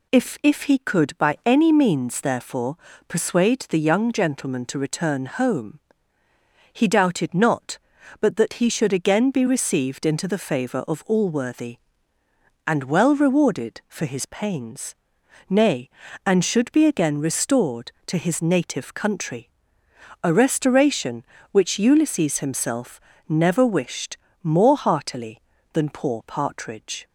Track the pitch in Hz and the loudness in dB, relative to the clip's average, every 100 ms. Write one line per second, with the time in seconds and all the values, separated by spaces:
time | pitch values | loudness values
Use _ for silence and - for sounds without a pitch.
0 | _ 254 - - 294 294 - 269 - 190 | _ 2 2 0 0 0 0 0 2 0
1 | 147 - 151 - 233 269 330 302 262 143 | 0 0 -2 0 2 4 6 4 4 2
2 | 123 - 143 127 - 131 123 156 - - | -2 -4 -4 -6 -6 -6 -6 -8 -18 -20
3 | _ 175 - 180 196 254 - 165 156 175 | _ -6 -2 2 2 0 -2 0 2 2
4 | 233 226 170 135 139 127 120 143 135 - | 0 0 -2 -2 -6 -6 -6 -6 -6 -4
5 | 160 135 131 - 262 175 107 - _ _ | -4 -2 -6 -2 -2 -2 -6 -18 _ _
6 | _ _ _ _ _ _ _ - 226 214 | _ _ _ _ _ _ _ -2 2 4
7 | 180 - 175 170 233 170 - - _ _ | 2 0 -4 2 2 2 -6 -18 _ _
8 | - - 214 180 214 - 233 - 208 190 | -20 -2 -2 0 -2 0 -2 0 0 0
9 | 190 202 262 262 254 262 - 170 131 131 | 2 2 2 2 0 0 0 -2 -2 -4
10 | 160 156 185 196 - 143 127 131 127 156 | -4 -2 -4 -6 -4 -4 -4 -6 -6 -8
11 | - 220 196 151 127 120 120 117 _ _ | -2 -2 0 -2 -6 -8 -12 -14 _ _
12 | _ _ _ _ _ _ - 156 127 160 | _ _ _ _ _ _ -2 -2 2 4
13 | 254 285 285 277 277 170 117 - _ - | 4 4 2 4 2 0 -8 -12 _ -8
14 | 147 135 - - 208 165 113 127 - - | -6 -6 -10 -8 -6 -6 -8 -12 -14 -16
15 | _ _ _ - _ 190 220 127 123 _ | _ _ _ -20 _ 2 4 2 -8 _
16 | - - - 185 175 240 240 311 311 - | -20 -6 0 2 2 0 2 2 2 2
17 | 160 147 160 - - 269 165 117 - _ | -2 0 -2 -2 0 2 0 -4 -14 _
18 | - 180 170 - 165 180 - 143 - - | -6 -4 -2 -2 0 0 0 -8 -10 -4
19 | 208 196 - 120 - _ _ _ _ _ | -4 -4 -8 -12 -16 _ _ _ _ _
20 | - - 170 165 262 - 262 254 294 - | -20 -4 0 4 2 2 2 4 4 0
21 | - 117 - - _ 202 185 - 214 302 | -6 -8 -14 -20 _ 2 2 2 4 4
22 | 294 - 151 - 143 123 139 120 120 - | 4 0 -2 -2 -4 -4 -4 -6 -8 -20
23 | _ _ - 156 170 185 254 180 120 - | _ _ -2 2 2 4 2 2 -4 -10
24 | - - _ _ 165 160 233 294 220 156 | -12 -14 _ _ 0 4 4 4 0 -2
25 | - 127 113 107 _ _ _ 165 151 - | -4 -10 -12 -16 _ _ _ -4 -4 -4
26 | 147 113 - - 143 - - 110 - - | -6 -6 -8 -4 -4 -6 -14 -14 -12 -14
27 | - | -12